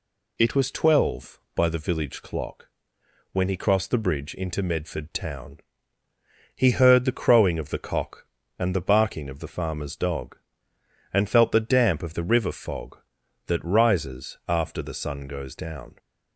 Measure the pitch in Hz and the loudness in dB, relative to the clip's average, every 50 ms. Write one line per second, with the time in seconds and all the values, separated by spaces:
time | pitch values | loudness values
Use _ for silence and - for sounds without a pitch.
0 | _ _ _ _ _ _ _ _ 113 117 - 139 131 - - - - 160 156 139 | _ _ _ _ _ _ _ _ 0 2 2 0 -2 -2 -4 0 2 4 4 4
1 | 98 73 62 64 - - - _ _ _ _ - 85 82 80 80 76 - 87 78 | 2 2 -2 -6 -12 -16 -20 _ _ _ _ 0 0 0 0 -2 -2 -2 -2 -2
2 | 76 71 - - - - - 80 64 52 - _ - _ _ _ _ _ _ _ | -2 -4 -8 -14 -12 -6 -6 -4 -6 -6 -10 _ -20 _ _ _ _ _ _ _
3 | _ _ _ _ _ _ _ 95 95 92 95 - - 107 98 95 - - - 117 | _ _ _ _ _ _ _ 0 0 0 -2 0 2 2 2 2 2 0 -2 0
4 | 107 95 78 71 71 - - - 92 90 - 107 92 90 85 80 76 - - 82 | 2 0 0 0 -4 -8 -8 -6 -6 -4 -4 -4 -2 -2 -2 -2 -4 -6 -8 -10
5 | 76 - _ - 98 80 71 67 64 69 69 - _ _ _ _ _ _ _ _ | -10 -8 _ -8 -6 -6 -8 -8 -10 -14 -16 -20 _ _ _ _ _ _ _ _
6 | _ _ _ _ _ _ _ _ _ _ _ - 135 127 110 95 131 127 127 127 | _ _ _ _ _ _ _ _ _ _ _ 2 2 2 4 6 6 8 8 6
7 | 123 131 - - - - 120 117 104 92 82 80 76 - - 76 - - 87 78 | 4 -2 -4 0 2 4 6 6 6 4 2 -2 -4 -4 -6 -6 -4 -2 -2 -2
8 | 69 - - - _ _ _ _ _ _ _ - 92 92 90 92 85 - 101 107 | -2 -4 -12 -20 _ _ _ _ _ _ _ -4 -2 0 0 0 2 4 4 4
9 | 110 107 - 80 73 69 67 69 76 73 - - 85 80 80 76 76 73 - _ | 4 2 -2 -8 -8 -8 -8 -10 -12 -10 -6 -4 -4 -4 -4 -4 -6 -8 -4 _
10 | 85 90 85 69 62 - - _ _ _ _ _ _ _ _ _ _ _ _ _ | -2 -2 -2 -4 -6 -8 -16 _ _ _ _ _ _ _ _ _ _ _ _ _
11 | _ _ - 98 104 - - 117 117 - - 113 110 - 127 127 120 101 82 73 | _ _ -2 -2 0 4 4 4 4 4 2 0 2 2 2 2 4 2 0 0
12 | - 80 - - 85 87 117 120 110 87 73 - - - 71 64 62 64 - _ | -4 -6 -4 -4 0 0 0 0 0 -2 -8 -6 -8 -8 -6 -6 -8 -10 -16 _
13 | _ _ _ _ _ _ _ _ _ - 85 82 - 85 95 110 117 117 101 85 | _ _ _ _ _ _ _ _ _ -2 -2 -2 0 0 2 4 4 4 2 2
14 | 78 69 64 65 - - - _ _ - 87 85 80 - _ 82 71 71 65 - | -2 -6 -10 -10 -12 -16 -18 _ _ -2 0 0 -2 -2 _ -8 -8 -6 -8 -6
15 | - 76 71 69 69 69 71 69 69 67 67 - 82 82 80 69 57 57 - _ | -6 -6 -6 -6 -8 -8 -8 -8 -8 -10 -10 -10 -8 -8 -8 -10 -12 -14 -20 _
16 | _ _ _ _ _ _ _ | _ _ _ _ _ _ _